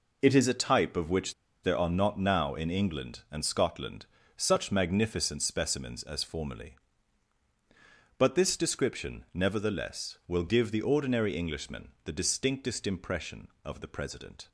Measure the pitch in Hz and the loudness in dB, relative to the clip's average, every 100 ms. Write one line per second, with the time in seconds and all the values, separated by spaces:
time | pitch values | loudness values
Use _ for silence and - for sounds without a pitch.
0 | _ _ 135 135 123 120 - 127 82 90 | _ _ 6 8 6 0 4 4 4 0
1 | 80 92 90 - _ _ 92 71 85 87 | 2 0 0 -12 _ _ 0 2 2 2
2 | 101 98 95 92 71 67 82 92 101 76 | 2 2 2 2 0 -2 -2 0 0 -2
3 | 62 57 _ 76 73 - 87 - 62 53 | -8 -14 _ -6 -4 2 0 0 -10 -10
4 | - _ _ - - 113 - 98 90 98 | -20 _ _ -6 2 2 2 2 4 2
5 | 110 85 - 73 - - 78 - 62 58 | 2 0 -4 -2 -4 -2 -2 -4 -6 -12
6 | - 73 - 82 73 57 60 - _ _ | -8 -8 -6 -6 -6 -8 -14 -18 _ _
7 | _ _ _ _ _ _ _ - - - | _ _ _ _ _ _ _ -20 -20 -20
8 | _ _ 131 170 190 - 170 - 127 - | _ _ 4 6 2 2 -2 0 -2 -2
9 | 67 60 - 85 95 104 107 87 52 - | -8 -10 -10 0 2 2 -2 -2 -6 -8
10 | - - - 87 80 117 113 107 113 147 | -12 -12 -2 -2 2 2 2 0 2 2
11 | 139 123 107 76 87 71 - 58 - _ | 2 0 0 0 -2 -4 -8 -12 -14 _
12 | - 80 85 - 131 135 131 - 101 90 | -8 -2 -2 0 0 0 -4 -4 -4 -4
13 | - 85 - - - _ 73 - - - | -4 -4 -4 -12 -16 _ -10 -10 -10 -8
14 | 71 - 50 50 - | -8 -8 -16 -18 -18